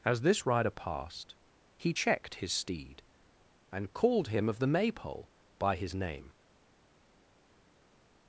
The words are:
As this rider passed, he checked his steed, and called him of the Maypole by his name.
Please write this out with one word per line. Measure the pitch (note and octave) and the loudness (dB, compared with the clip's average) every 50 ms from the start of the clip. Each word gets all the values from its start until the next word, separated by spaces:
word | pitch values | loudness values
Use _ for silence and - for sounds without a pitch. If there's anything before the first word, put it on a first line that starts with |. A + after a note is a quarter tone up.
| - | 4
As | A#2+ B2 A#2 | 2 2 4
this | A#2+ E3+ G#3 - - | 4 2 2 4 2
rider | C3 A#2+ A#2+ A2 G#2 | 2 2 4 2 0
passed, | - - - F2 D#2+ C#2 C#2 E2+ - - - - - _ - _ _ _ _ _ _ | -2 -4 -6 -6 -6 -6 -6 -8 -12 -14 -16 -16 -20 _ -20 _ _ _ _ _ _
he | - - E3+ | -4 -2 -2
checked | E3 - - - G3+ - - - - | 0 0 2 2 0 0 -2 -14 -10
his | - G2+ F2+ - | -8 -6 -4 -4
steed, | - - - F2+ D#2+ C2+ C2 C#2 - - - _ _ - - _ _ _ _ _ _ _ _ | -4 -4 -4 -6 -6 -6 -12 -18 -20 -20 -20 _ _ -20 -20 _ _ _ _ _ _ _ _
and | - G2 G#2 G2 _ | -6 -6 -6 -6 _
called | - - A#3+ B3 A3 D#3+ A2 | 4 4 4 4 4 2 2
him | G#2+ G#2 G#2 A2+ | 0 2 2 2
of | G#2+ A2 | 2 2
the | C3 | 2
Maypole | C3+ D3+ F3 G#3+ A#3 G#3+ - - D#2+ C2+ - - - - _ _ _ _ _ | 2 4 4 2 0 -2 -4 -10 -10 -10 -10 -12 -16 -20 _ _ _ _ _
by | G2 G2 G2 | 0 0 0
his | - G2 F2 F#2 | 0 -2 -4 -2
name. | F#2+ F#2+ F2 D2 C2+ - - - _ _ _ _ _ _ _ _ _ _ _ _ _ _ _ _ _ _ _ _ _ _ _ - - _ _ _ _ _ _ _ - _ _ _ _ _ | -4 -4 -4 -4 -8 -12 -16 -20 _ _ _ _ _ _ _ _ _ _ _ _ _ _ _ _ _ _ _ _ _ _ _ -20 -20 _ _ _ _ _ _ _ -20 _ _ _ _ _